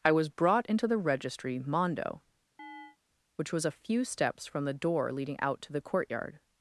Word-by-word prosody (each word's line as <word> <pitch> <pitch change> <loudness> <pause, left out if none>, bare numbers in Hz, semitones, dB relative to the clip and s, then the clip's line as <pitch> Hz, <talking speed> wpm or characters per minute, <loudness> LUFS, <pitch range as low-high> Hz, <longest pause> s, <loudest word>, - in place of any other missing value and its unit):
I 155 - +8
was 155 0 +4
brought 190 +10 +4
into 220 +2 +3
the 230 0 +3
registry 130 - -1
mondo, 165 +7 -1 1.1
which 160 +1 -5
was 165 -1 +1
a 155 - +1
few 230 - -1
steps 250 - -1
from 150 -4 -4
the 140 -1 -1
door 165 +2 0
leading 135 +1 -5
out 140 -1 0
to 155 - -12
the 145 -1 -2
courtyard. 180 -3 -2
155 Hz, 180 wpm, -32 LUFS, 140-180 Hz, 1.1 s, I